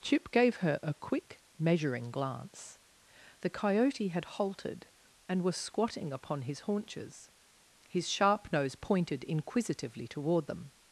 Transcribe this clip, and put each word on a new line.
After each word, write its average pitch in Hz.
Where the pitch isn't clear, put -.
Chip -
gave 240
her 151
a 151
quick, -
measuring 151
glance. 131
The 180
coyote 220
had 170
halted -
and 180
was 180
squatting -
upon 139
his 139
haunches, -
his 175
sharp 208
nose 143
pointed 175
inquisitively 151
toward 151
them. 135